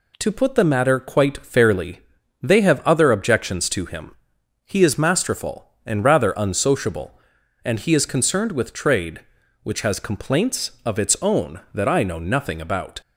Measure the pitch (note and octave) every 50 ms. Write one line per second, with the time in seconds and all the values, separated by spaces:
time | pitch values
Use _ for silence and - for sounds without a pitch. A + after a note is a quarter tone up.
0 | _ _ _ _ - A3 G3 - - - - - G3+ D#3 C#3 B2+ B2+ C3 C3 B2+
1 | - - - D3+ C#3+ C#3+ C#3 - - - - B2+ A#2 A2 G2+ F#2 E2 D#2+ E2 -
2 | _ _ _ _ _ _ _ _ - B2+ F#3 A3+ G3+ F#3 D3 - - D3 E3 D#3
3 | D#3+ C#3 A2+ G2+ - - A2+ G#2+ - - G2 F2 - - - G2+ F2 - - D#2
4 | E2+ - - _ _ _ _ _ _ _ _ _ _ _ - G3 F3+ D3+ - -
5 | D3+ E3 F#3 - - - - - - D2+ - - _ _ _ _ _ B2 A2 G#2
6 | G2+ C3 D#3 D#3 A#2 F#2+ - - G#2+ G2 F2+ - - C#3 C#3 - - A2+ E2+ -
7 | - - _ _ _ _ _ _ _ _ _ _ _ A#2+ A#2 G#2+ - E3+ D#3+ D3
8 | - - - C3+ - - - F#3+ A3 A3+ F3+ C3 A2 - _ - - D3+ C3 G2+
9 | E2+ E2 D#2 - _ _ _ _ _ _ _ _ _ - G#2 - - A2 G2 -
10 | - - G#2+ - - - C3 D#3 A3 B3+ - - - - - _ _ A#2 G2+ G#2+
11 | G2+ - - - E3+ G3+ G#3+ C#3+ E2+ C#2 D#2 F2+ - _ - G2+ G2 B2+ E3+ F3+
12 | A2+ F#2 E2 E2 E2 F2+ A#2 C#3 - - E2 D#2+ D#2+ D#2+ G2 F#2 D#2 - _ -
13 | _ _ _